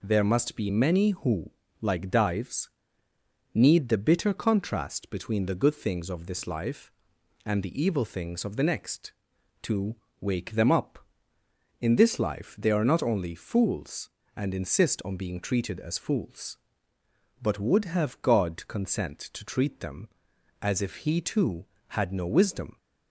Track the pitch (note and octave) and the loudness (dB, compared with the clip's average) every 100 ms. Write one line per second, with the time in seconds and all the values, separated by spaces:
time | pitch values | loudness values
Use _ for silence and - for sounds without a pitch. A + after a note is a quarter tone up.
0 | G2 G#2+ G#2 A#2 - - G2+ G2+ C#3 F#3 | 2 2 4 2 0 -4 -2 2 4 4
1 | G#3 F#3 C3 G2 - _ _ _ G#2+ F2+ | 2 0 0 0 -2 _ _ _ -2 -2
2 | F#2+ A#2 G2+ F#2 B2+ - - _ _ _ | 0 2 2 0 -6 -10 -10 _ _ _
3 | _ _ _ _ _ A2 C3 E3 B2 G#2+ | _ _ _ _ _ 4 6 6 4 0
4 | A2 E3+ G#3 F#3+ A3 A3 - F#2+ C#2+ - | 2 2 2 0 2 2 0 -6 -6 -10
5 | - G2 - G#2+ F#2 F#2 C#3 - A2 F2+ | -8 -8 -2 -2 0 2 2 2 -4 -4
6 | F2 F2 F2 F2+ - D#2+ G2 D3 - _ | -4 -8 -6 -8 -6 -4 -6 -8 -16 _
7 | _ _ _ _ G#2+ G2+ F2+ - F3 D#3 | _ _ _ _ -4 -2 -2 -2 0 0
8 | A2+ F#2+ E2+ F2 G2+ A2 D3+ C3 - - | -2 -4 -6 -6 -6 -2 0 -2 -8 -12
9 | - _ _ _ _ _ - G#2 G2+ A#2 | -14 _ _ _ _ _ -4 -2 -2 -6
10 | _ _ G2 F#2 - G#2 A2+ D#3 - - | _ _ -2 -2 -2 2 4 4 0 -20
11 | _ _ _ _ _ _ _ _ A#2 A#2+ | _ _ _ _ _ _ _ _ 2 6
12 | A3+ - F#2 D2 - - A2 G#2 A2+ E3 | 4 4 -4 -4 -12 -2 2 2 2 2
13 | B2 G#2 F2 E2+ - A#3 G#3+ D#2 - - | 0 -2 -4 -8 -2 2 2 0 -6 -14
14 | - _ _ - G2+ F#2+ F#2 - F3+ - | -14 _ _ -6 -4 -2 -2 2 2 0
15 | F#2+ F#2 F2+ F2 - B2 A#2 F2 E2+ - | -6 -6 -6 -6 -2 -2 -2 -8 -8 -8
16 | - C3+ E2+ - - - _ _ _ _ | -2 -4 -4 -12 -16 -16 _ _ _ _
17 | _ _ _ _ G#2+ G2+ G#2 G3+ G3+ F3 | _ _ _ _ -2 0 2 2 2 -2
18 | C#3 - - A2 E2+ E2+ - G#2 F#2+ - | -2 -2 4 4 4 -4 -8 -6 -4 -4
19 | F2 C#2+ - - - - C3 - D#2 D2 | -4 -6 -14 -12 -6 -2 -2 -2 -10 -10
20 | A2 _ _ _ _ _ G2+ F#2+ G2 - | -14 _ _ _ _ _ -2 -2 -4 -2
21 | D3+ E3+ - A3 C#3+ E2+ - _ _ - | 0 0 0 0 2 0 -10 _ _ -2
22 | F#2 F#2+ F2 B2+ C#3 - D2+ - _ _ | -2 -2 2 4 4 0 -10 -12 _ _
23 | _ | _